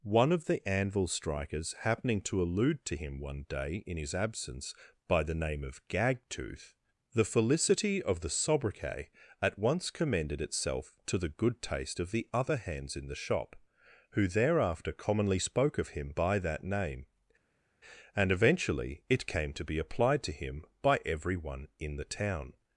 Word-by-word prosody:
One 115 +7 +6
of 175 -3 +2
the 175 - 0
anvil 95 -1 +2
strikers 80 -1 -3
happening 115 -2 +1
to 95 -1 0
allude 110 - +2
to - - -2
him 70 -2 -7
one 70 0 -8
day 70 +10 -4
in 90 -3 -6
his 75 -2 -5
absence 110 - -3 0.3
by 85 -4 +5
the 80 +2 -3
name 75 -3 -2
of 65 -2 -11
"Gagtooth," 125 +2 -2 0.4
the 110 -1 +4
felicity 170 - +4
of 85 - -1
the - - -4
sobriquet 145 - 0 0.3
at - - +2
once 120 - +2
commended 80 - -1
itself 65 0 -2
to - - +2
the 90 -2 -2
good 115 +10 0
taste 70 +3 -4
of 90 +3 -4
the 115 - -1
other 130 +6 +2
hands 70 - -6
in 70 0 -9
the 75 - -7
shop, - - -2 0.5
who 100 -3 +2
thereafter 110 - +3
commonly 100 -3 +1
spoke 140 +9 +2
of - - 0
him 70 -1 -7
by 90 +6 +2
that 80 -4 -3
name, 90 -9 -3 1.1
and 95 -2 +4
eventually 75 -4 +3
it 130 0 +3
came 75 -2 -1
to - - -6
be 80 0 -3
applied 130 - +2
to - - -3
him 70 0 -8 0.2
by - - +6
every 90 +4 -1
one 70 -3 -9
in 75 -2 -6
the 75 - -9
town. 100 -2 -3
95 Hz, 170 wpm, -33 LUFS, 75-115 Hz, 1.1 s, One